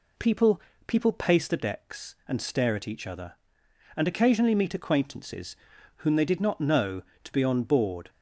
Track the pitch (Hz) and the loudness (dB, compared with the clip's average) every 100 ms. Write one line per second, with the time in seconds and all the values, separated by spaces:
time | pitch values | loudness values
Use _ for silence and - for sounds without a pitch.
0 | _ _ 233 208 226 202 - _ - 226 | _ _ -2 4 4 2 -6 _ -2 0
1 | 233 - - 175 - 127 107 98 _ - | 0 0 2 2 2 -4 -4 -6 _ -18
2 | - - - 127 - - 123 104 - 110 | -16 -20 -6 -6 -4 -2 0 -2 -6 -10
3 | 101 87 87 - _ _ _ _ _ - | -10 -10 -12 -16 _ _ _ _ _ -2
4 | 160 - 240 214 233 208 185 160 - 147 | -2 2 2 4 2 2 0 -4 0 0
5 | 135 - - 90 87 - _ - - _ | 0 -8 -12 -12 -12 -16 _ -20 -20 _
6 | 156 151 156 180 208 - 143 151 98 95 | 0 2 2 0 -2 -2 0 2 0 -6
7 | - _ - 139 131 127 110 143 101 90 | -12 _ -6 -2 0 0 2 2 2 -4
8 | - _ | -12 _